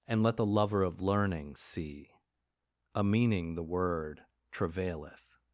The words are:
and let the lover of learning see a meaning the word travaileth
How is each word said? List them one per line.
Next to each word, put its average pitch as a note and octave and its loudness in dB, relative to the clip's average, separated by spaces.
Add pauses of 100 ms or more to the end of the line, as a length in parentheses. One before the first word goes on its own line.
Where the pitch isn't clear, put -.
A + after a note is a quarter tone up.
and A2 2
let A2+ 2
the A#2 2
lover G#2 4
of F2+ -2
learning F#2 0
see D2 -8 (840)
a G#2 0
meaning G2+ 2
the E2+ -4
word E2 -2 (260)
travaileth E2+ -6 (160)